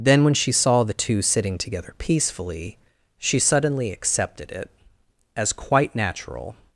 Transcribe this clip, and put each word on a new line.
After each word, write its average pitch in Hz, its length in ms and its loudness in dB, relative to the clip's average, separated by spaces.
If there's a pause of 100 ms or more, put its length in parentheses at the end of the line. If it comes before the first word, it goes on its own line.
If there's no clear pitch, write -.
Then, 139 200 6
when 147 100 4
she - 180 -2
saw 123 320 4
the 107 120 -2
two 107 260 0
sitting 95 380 0
together - 400 -8
peacefully, 90 800 -4 (400)
she - 180 -2
suddenly 139 540 2
accepted - 600 -4
it 90 200 -12 (640)
as 110 180 -2
quite - 420 0
natural. 92 600 -6 (200)